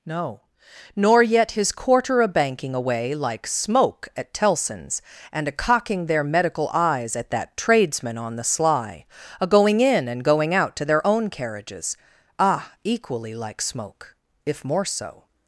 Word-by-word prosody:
no, 160 Hz, -, -7 dB, 0.5 s
nor 220 Hz, +4 st, +7 dB
yet 230 Hz, -1 st, +3 dB
his 205 Hz, -3 st, +1 dB
quarter 255 Hz, -1 st, +3 dB
a 230 Hz, -, +4 dB
banking 135 Hz, -6 st, -2 dB
away 125 Hz, +1 st, -2 dB
like 120 Hz, -7 st, -5 dB
smoke -, -, +1 dB
at -, -, -9 dB
Tellson's, -, -, 0 dB, 0.3 s
and 155 Hz, -1 st, -4 dB
a -, -, -1 dB
cocking 225 Hz, -, 0 dB
their 155 Hz, -2 st, +1 dB
medical 160 Hz, 0 st, 0 dB
eyes 140 Hz, -10 st, 0 dB
at 120 Hz, -, -8 dB
that -, -, -5 dB
tradesman 160 Hz, -, +2 dB
on 115 Hz, 0 st, -8 dB
the 115 Hz, -, -8 dB
sly, 150 Hz, -6 st, 0 dB, 0.3 s
a 185 Hz, -, 0 dB
going 210 Hz, +3 st, +5 dB
in 250 Hz, -, +3 dB
and 120 Hz, +1 st, -7 dB
going 155 Hz, +3 st, +3 dB
out 190 Hz, -2 st, +2 dB
to 150 Hz, -, -4 dB
their 155 Hz, +4 st, +2 dB
own 215 Hz, +1 st, +2 dB
carriages 115 Hz, -, -7 dB, 0.4 s
ah! -, -, +1 dB
equally 120 Hz, -, -5 dB
like 110 Hz, -3 st, -10 dB
smoke, -, -, -7 dB, 0.3 s
if 150 Hz, +1 st, -5 dB
more 170 Hz, +9 st, -1 dB
so. -, -, -6 dB
155 Hz, 160 wpm, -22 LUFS, 125-205 Hz, 0.5 s, nor